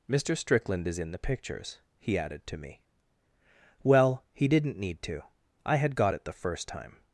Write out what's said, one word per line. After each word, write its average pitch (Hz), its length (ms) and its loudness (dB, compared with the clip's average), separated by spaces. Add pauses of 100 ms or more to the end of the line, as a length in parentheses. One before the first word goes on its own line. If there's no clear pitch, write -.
Mister 143 280 0
Strickland 95 520 0
is 85 100 -4
in 82 140 -6
the 85 80 -10
pictures," - 600 -6 (200)
he 101 180 0
added 76 300 -6
to - 100 -8
me. 73 240 -16 (1000)
Well, 131 500 6
he 139 140 2
didn't 143 320 2
need 92 240 -4
to. 76 180 -6 (440)
I 151 100 2
had 143 200 0
got 101 200 2
it - 100 -8
the 80 80 -8
first - 360 -6
time. - 320 -14 (140)